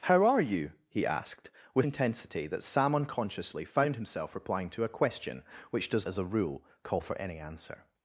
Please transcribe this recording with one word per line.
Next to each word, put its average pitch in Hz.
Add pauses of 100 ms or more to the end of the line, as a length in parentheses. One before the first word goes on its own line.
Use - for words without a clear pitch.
"How 180
are 254
you?" 95 (180)
he -
asked, - (240)
with 131
intensity 120
that 82
Sam 143
unconsciously 113
found 143
himself 92
replying 92
to 113
a 113
question - (260)
which 110
does 110
as 92
a 95
rule 90 (180)
call 92
for -
any 87
answer. 78 (200)